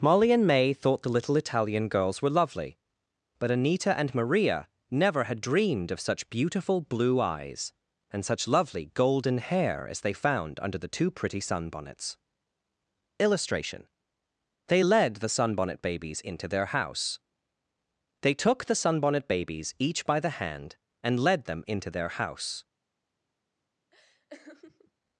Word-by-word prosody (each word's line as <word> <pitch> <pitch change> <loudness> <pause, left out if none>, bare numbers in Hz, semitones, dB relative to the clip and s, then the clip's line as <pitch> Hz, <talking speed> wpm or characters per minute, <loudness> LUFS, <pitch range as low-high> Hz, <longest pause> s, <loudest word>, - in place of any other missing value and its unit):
Molly 195 +10 +7
and 235 -4 +6
May 135 -2 +5
thought 135 -1 +1
the 125 - -2
little 120 +4 +1
Italian 110 -7 0
girls 95 +2 0
were 140 - +4
lovely, 170 +2 0 0.6
but 120 +1 -1
Anita 165 +10 +2
and 145 -3 -2
Maria 140 - +2 0.2
never 140 -1 +3
had 120 -1 -5
dreamed 120 - +1
of - - -4
such - - -3
beautiful 175 - 0
blue 125 -3 +1
eyes 70 - -3 0.4
and 100 -2 -6
such - - -1
lovely 75 - +1
golden 130 0 +3
hair 175 +7 -1
as - - -7
they 105 - -1
found 100 - -1
under 95 -1 -5
the - - -9
two 170 +3 -1
pretty 100 - -4
sunbonnets. 80 -7 -6 1.0
Illustration: 205 -4 0 0.8
They 175 +2 +5
led 185 - +5
the 110 +2 -4
Sunbonnet 105 -8 0
Babies 80 -3 -5
into - - -9
their 100 0 -1
house - - -2 1.0
They 140 - +4
took 230 - +1
the 230 - +2
Sunbonnet 145 -4 +2
Babies 80 -3 -3
each 145 +6 -1
by 150 0 +2
the 155 -5 -3
hand 75 -3 -7 0.3
and 120 +1 +1
led 180 +2 +3
them 80 -3 -8
into 105 -4 -5
their 85 -1 -3
house. - - -5
125 Hz, 140 wpm, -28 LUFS, 100-160 Hz, 1.0 s, Molly